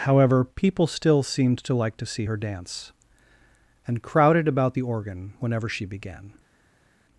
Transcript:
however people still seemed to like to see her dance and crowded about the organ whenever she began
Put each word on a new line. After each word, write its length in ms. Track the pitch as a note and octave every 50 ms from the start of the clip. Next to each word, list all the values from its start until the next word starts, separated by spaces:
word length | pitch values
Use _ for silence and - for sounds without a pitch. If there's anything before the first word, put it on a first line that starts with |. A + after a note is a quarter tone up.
however 420 | - C#3 C#3 C3+ C3+ B2+ C3 B2+ B2
people 440 | - _ - - F#3+ - - E3+
still 340 | D3+ - - - D#3+ D3+ C#3+
seemed 380 | C3 - - - C3 B2 B2 B2
to 160 | - - C3+
like 200 | A#2+ A2+ A2+ -
to 100 | - A#2
see 180 | - - - G#2+
her 140 | G#2 A2
dance 560 | G2+ A2 G#2 G2+ F2 F2+ - - - - - _ _ _ _ _ _ _ _ _ _ _ _ _ _ _ _ _ _ _
and 160 | - A#2+ A2+
crowded 460 | - - - D#3+ D3 D3+ E3 E3+ D#3
about 280 | D#3 C3 C3+ C3 B2+
the 100 | - C3
organ 500 | B2+ A#2+ A#2 A2 G2+ G#2 F#2+ F2+ F#2 G2 -
whenever 300 | _ B2+ A#2 A#2 A2+ A2+
she 180 | A2 - - G#2
began 480 | F#2 G2 G2 - G2 F2 A2 G2 G2+ - _ _ _ _ _ _ _ _ _ _ _ _ _ _ _ _